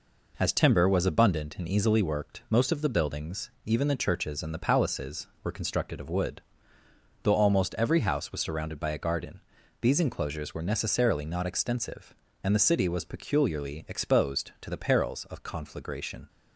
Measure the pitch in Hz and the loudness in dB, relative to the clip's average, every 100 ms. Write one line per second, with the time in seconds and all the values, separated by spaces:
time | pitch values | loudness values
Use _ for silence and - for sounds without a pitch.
0 | _ _ _ - 92 - 143 92 92 95 | _ _ _ -2 -2 4 4 6 6 4
1 | 87 80 117 78 76 - 82 101 107 110 | 2 4 4 2 -4 -6 0 2 4 2
2 | 82 76 - - - 110 131 147 147 98 | 2 -2 -6 -16 0 2 2 0 2 2
3 | 76 71 78 92 - _ - 113 147 139 | 0 -2 -6 -8 -10 _ -2 0 2 0
4 | - 85 - 71 80 78 - 131 87 - | 0 0 -2 -6 -6 -4 0 2 2 -2
5 | 69 73 - _ 87 - 85 85 - 73 | -8 -10 -14 _ -8 -6 -4 -2 -4 -8
6 | 73 90 76 73 _ _ _ _ _ _ | -4 -2 -2 -4 _ _ _ _ _ _
7 | _ _ - 104 104 98 92 - 117 165 | _ _ 2 4 4 4 2 -2 2 2
8 | 104 73 - - - 78 78 78 78 76 | 2 -2 -4 -8 -4 -4 -4 -4 -4 -2
9 | 85 85 78 92 _ _ _ _ 113 151 | -2 -2 -4 -14 _ _ _ _ 0 2
10 | 151 - 76 76 76 80 87 104 104 - | 0 0 -4 -2 -6 -4 -2 -2 0 2
11 | 123 76 76 87 90 - - 123 - - | 2 2 -2 -2 -2 -2 -2 -4 -4 -10
12 | - _ _ _ 98 104 - 160 92 87 | -16 _ _ _ 0 2 4 4 2 0
13 | - - - 147 123 76 71 76 - - | -4 -12 -2 2 2 0 -4 -8 -8 -8
14 | - 127 71 69 - _ - 85 - 127 | 2 2 2 -2 -8 _ -10 -6 0 2
15 | 64 65 - - - 82 76 78 69 69 | 2 -4 -10 -12 -8 -8 -8 -10 -8 -8
16 | - - 71 _ _ | -8 -12 -16 _ _